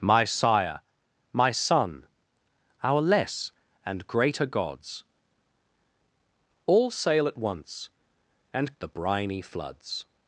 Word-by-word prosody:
My 110 Hz, +4 st, +7 dB
sire, 110 Hz, -, +2 dB, 0.5 s
my 125 Hz, +1 st, +4 dB
son, 115 Hz, -, +1 dB, 0.8 s
our 145 Hz, +2 st, +3 dB
less 195 Hz, +6 st, +2 dB, 0.3 s
and 95 Hz, -2 st, -7 dB
greater 140 Hz, +5 st, +2 dB
gods, 130 Hz, -, -5 dB, 1.6 s
All 220 Hz, +8 st, +6 dB
sail 155 Hz, -9 st, +2 dB
at 145 Hz, -, -6 dB
once, 100 Hz, -9 st, -6 dB, 0.6 s
and 135 Hz, +2 st, -2 dB
the -, -, -8 dB
briny 95 Hz, +2 st, -3 dB
floods. 95 Hz, -, -9 dB
120 Hz, 100 wpm, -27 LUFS, 100-150 Hz, 1.6 s, My